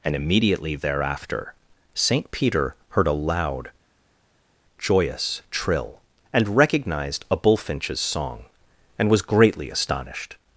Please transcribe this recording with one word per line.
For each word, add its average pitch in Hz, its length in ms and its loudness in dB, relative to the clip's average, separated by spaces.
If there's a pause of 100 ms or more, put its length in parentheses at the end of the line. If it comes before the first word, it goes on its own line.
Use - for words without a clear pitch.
And 76 120 -2
immediately 82 600 0
thereafter 71 760 -4 (400)
Saint - 380 -2
Peter 85 440 0 (140)
heard 95 160 2
a 76 160 0
loud, 76 480 -2 (1080)
joyous - 720 0
trill, 69 520 -4 (300)
and 107 240 2
recognized 85 720 0
a 95 60 4
bullfinch's 82 640 2
song, 65 460 -6 (520)
and 107 120 2
was 107 120 6
greatly 104 480 4
astonished. - 680 -6 (180)